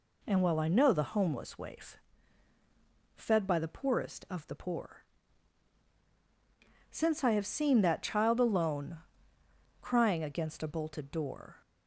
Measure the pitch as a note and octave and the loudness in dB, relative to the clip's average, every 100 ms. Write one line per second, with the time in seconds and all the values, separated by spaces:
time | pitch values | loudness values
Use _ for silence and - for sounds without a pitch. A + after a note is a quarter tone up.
0 | _ _ - F#3+ F3+ D#3 D#3+ F#3+ C#4+ D#3+ | _ _ -2 2 2 2 2 4 4 4
1 | C#3 G#3 F#3 B2 - - E2+ - - - | 0 0 0 -2 -8 -10 -12 -12 -18 -20
2 | _ _ _ _ _ _ _ _ _ _ | _ _ _ _ _ _ _ _ _ _
3 | _ - - A3 F#3+ E3+ D#3+ - C4+ G#3+ | _ -16 2 2 2 0 -2 -4 -2 0
4 | - - - F3+ - C#3 - E3 - - | -2 -12 -8 -8 -8 -10 -6 -6 -8 -20
5 | _ _ _ _ _ _ _ _ _ _ | _ _ _ _ _ _ _ _ _ _
6 | _ _ _ _ _ _ - _ _ - | _ _ _ _ _ _ -20 _ _ 0
7 | E4 D4+ B3+ G#3+ G3+ - D4 B3 F#3 D#3+ | 0 2 2 2 -2 -2 4 4 4 2
8 | - G#3 A3 A#3+ A#3+ G3 E3 C#3+ C#3 D#3+ | -2 0 2 2 2 2 0 -2 -6 -12
9 | - _ _ _ _ _ _ _ - A#3+ | -16 _ _ _ _ _ _ _ 0 2
10 | A3+ E3+ D3+ D3 D#3+ - D3+ D#3+ D#3 - | 4 2 -2 -2 -4 -4 -6 -4 -4 -6
11 | C#3 E3 C#3+ G1+ G1+ - _ _ | -6 -4 -4 -6 -14 -20 _ _